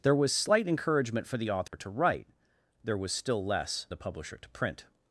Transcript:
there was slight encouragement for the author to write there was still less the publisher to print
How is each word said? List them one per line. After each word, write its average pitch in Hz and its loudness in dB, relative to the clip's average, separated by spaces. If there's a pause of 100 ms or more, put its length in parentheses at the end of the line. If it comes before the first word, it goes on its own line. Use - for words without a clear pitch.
there 143 6
was 143 4
slight 214 4
encouragement 143 0
for 131 -2
the 110 0
author 92 -2
to - -10
write 110 0 (560)
there 113 0
was 95 -4
still 107 -2
less 92 -2
the 90 -10
publisher 85 -10
to - -20
print - -6 (240)